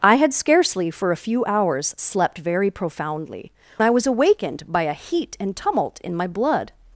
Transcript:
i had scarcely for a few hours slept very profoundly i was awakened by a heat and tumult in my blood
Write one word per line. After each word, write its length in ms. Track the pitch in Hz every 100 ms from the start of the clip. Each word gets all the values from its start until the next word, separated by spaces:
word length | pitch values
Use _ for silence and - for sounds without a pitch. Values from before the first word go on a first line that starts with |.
i 120 | 196
had 180 | 247 302
scarcely 560 | - - 330 339 190 165
for 220 | - 185
a 60 | 165
few 280 | - 233
hours 500 | 220 208 190 139 151 -
slept 400 | - 196 175 -
very 320 | 160 175 196
profoundly 800 | - 170 - 156 156 156 95 - _ _ -
i 80 | 220
was 160 | 240 269
awakened 580 | 233 320 415 165 - -
by 160 | 170
a 100 | 156
heat 420 | 147 - 349 - -
and 160 | 202 190
tumult 440 | - 311 139 -
in 120 | - 170
my 120 | 180
blood 440 | 180 269 262 101 - -